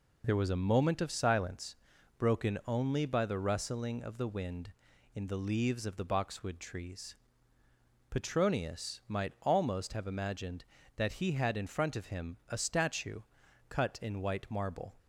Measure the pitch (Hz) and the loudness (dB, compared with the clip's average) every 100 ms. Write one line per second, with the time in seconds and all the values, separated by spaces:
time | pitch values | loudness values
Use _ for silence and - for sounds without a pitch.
0 | _ _ - 104 95 90 95 117 151 160 | _ _ 2 4 4 2 6 6 6 2
1 | 165 - 123 113 90 - - - _ - | -2 2 4 4 2 -6 -12 -14 _ -20
2 | _ _ 117 113 110 101 - 120 135 143 | _ _ 2 4 2 -2 -2 0 2 0
3 | 147 123 110 98 98 104 - 120 117 117 | 2 2 2 0 2 0 0 -4 -2 -4
4 | 113 117 120 104 90 90 87 - - - | -6 -4 -2 -2 -4 -4 -8 -14 -20 -20
5 | _ 104 98 98 98 110 120 120 110 92 | _ -6 -4 -2 0 2 2 0 -4 -6
6 | 90 98 98 - 95 87 - 92 87 90 | 0 0 0 -6 -8 -8 -10 -10 -10 -12
7 | - - _ _ _ _ _ _ _ _ | -14 -16 _ _ _ _ _ _ _ _
8 | _ 127 - 160 196 139 82 87 - - | _ -4 0 4 4 4 0 -6 -10 -10
9 | - 101 98 - 135 180 151 95 - 110 | -4 -2 -2 -2 4 4 4 0 -2 -6
10 | 98 95 98 98 92 90 - - - - | -4 -2 -2 -2 -6 -8 -12 -20 -16 -2
11 | 107 - 185 135 123 107 98 - 156 110 | -2 0 0 2 2 0 -2 0 0 -2
12 | - 92 85 - - 117 - 170 160 - | -4 -4 -4 -8 -8 -4 0 0 0 -2
13 | 107 101 - _ - _ _ - 123 - | -6 -10 -14 _ -20 _ _ 0 0 0
14 | 113 101 98 95 - 101 98 87 98 - | -4 0 0 -2 -2 -2 -2 -4 -10 -12